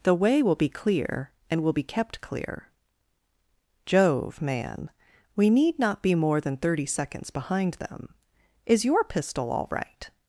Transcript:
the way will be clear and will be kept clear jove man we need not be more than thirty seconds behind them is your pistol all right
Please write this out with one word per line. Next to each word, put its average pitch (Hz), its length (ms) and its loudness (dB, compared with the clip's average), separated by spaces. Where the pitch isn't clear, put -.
the 180 120 4
way 220 260 2
will 190 140 2
be 147 140 0
clear 139 640 -4
and 165 120 0
will 156 100 2
be 143 100 0
kept - 380 -6
clear - 480 -10
jove 180 540 2
man 139 500 -6
we 208 140 6
need 302 280 4
not 220 240 -2
be 185 120 2
more 156 260 2
than 139 160 -4
thirty 151 300 -2
seconds - 440 -8
behind 185 440 -4
them - 400 -14
is 226 180 4
your 339 200 2
pistol 131 480 -4
all - 180 -4
right - 400 -8